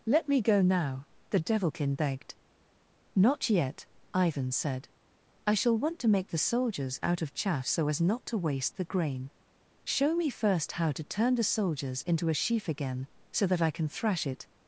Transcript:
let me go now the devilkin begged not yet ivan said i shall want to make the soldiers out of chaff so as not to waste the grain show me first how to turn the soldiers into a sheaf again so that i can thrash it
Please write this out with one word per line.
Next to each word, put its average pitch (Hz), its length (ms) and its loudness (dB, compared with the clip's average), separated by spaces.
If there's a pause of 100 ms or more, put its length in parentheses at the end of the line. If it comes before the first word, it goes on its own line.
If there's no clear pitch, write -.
let 262 220 2
me 277 140 2
go 202 200 4
now 160 460 2 (220)
the 196 100 2
devilkin 160 560 0
begged 135 420 -4 (800)
not 226 340 4
yet 156 380 0 (260)
ivan 151 380 0
said 131 380 -4 (580)
i 214 80 4
shall 226 220 2
want 311 240 -2
to 233 80 2
make 196 200 2
the 165 80 -4
soldiers 202 640 -2
out 175 200 0
of 151 120 -4
chaff 151 340 -2
so 151 220 0
as 151 120 -2
not 190 260 0
to 233 100 -4
waste 147 400 -2
the 190 80 -4
grain 139 460 -2 (540)
show 302 300 0
me 339 140 0
first 196 440 0
how 165 200 0
to 156 100 -6
turn 240 320 0
the 233 80 0
soldiers 143 600 -2
into 165 260 0
a 160 60 2
sheaf - 340 -2
again 135 380 -4 (240)
so - 160 0
that 170 140 2
i 160 100 4
can 156 160 -2
thrash 196 400 -2
it 131 220 -6 (180)